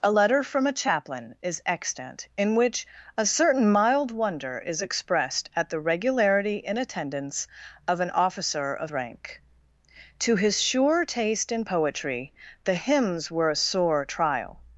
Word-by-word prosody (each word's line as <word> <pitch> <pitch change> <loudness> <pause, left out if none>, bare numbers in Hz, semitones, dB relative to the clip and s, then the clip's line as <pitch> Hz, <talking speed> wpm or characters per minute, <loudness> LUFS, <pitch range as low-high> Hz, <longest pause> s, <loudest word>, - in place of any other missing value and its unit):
A 200 - +5
letter 210 +7 +5
from 275 0 0
a 285 - +2
chaplain 145 - -2
is 175 -1 -4
extant 170 -6 -4
in 210 +2 +2
which 240 0 +2 0.3
a 220 - +1
certain 265 -2 +5
mild 235 +6 +4
wonder 165 - -3
is 170 +1 -4
expressed 195 - -1
at 170 -1 -1
the 160 - -4
regularity 200 +4 +2
in 200 +4 -4
attendance 145 - -5 0.4
of 175 0 0
an 180 0 0
officer 160 -7 0
of 160 -1 -7
rank. 130 -5 -8 0.8
To 235 - +3
his 205 0 +3
sure 295 +7 +3
taste 220 -6 -1
in 230 -1 -2
poetry 145 - -2 0.3
the 190 - +2
hymns 190 - 0
were 165 -1 +1
a - - -3
sore 165 -2 +2
trial. 140 - -2
195 Hz, 150 wpm, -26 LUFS, 160-230 Hz, 0.8 s, A